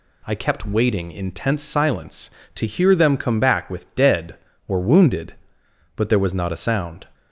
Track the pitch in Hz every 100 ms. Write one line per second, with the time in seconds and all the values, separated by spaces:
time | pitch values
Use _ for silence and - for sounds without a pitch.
0 | _ _ - 107 - - 104 104 123 104
1 | 85 80 95 - 135 147 - 151 151 98
2 | 80 - - - - - 113 - 185 180
3 | 156 139 - 113 131 95 - 92 - -
4 | 139 87 82 - _ _ - 92 92 165
5 | 165 85 82 - _ _ _ _ _ -
6 | 104 101 95 92 87 82 - 110 85 82
7 | - _ _